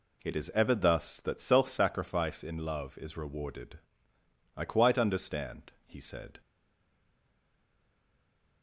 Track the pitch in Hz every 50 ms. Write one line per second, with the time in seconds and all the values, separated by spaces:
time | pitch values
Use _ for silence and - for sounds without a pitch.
0 | _ _ _ _ - 85 71 78 73 82 - 107 110 123 123 104 87 87 82 78
1 | - - - - - 80 73 - - - 123 135 131 - - - 101 90 - 98
2 | 87 - - 87 82 80 - - - 80 82 80 80 80 78 76 69 69 - -
3 | 71 78 - 82 78 73 71 73 73 71 69 67 58 - - - _ _ _ _
4 | _ _ _ _ _ _ _ _ _ _ _ - 87 - - 110 117 127 123 131
5 | 117 104 95 92 - - - 76 69 62 58 60 - - _ _ _ _ - 69
6 | - - - 60 53 - - - _ _ _ _ _ _ _ _ _ _ _ _
7 | _ _ _ _ _ _ _ _ _ _ _ _ _ _ _ _ _ _ _ _
8 | _ _ _ _ _ _ _ _ _ _ _ _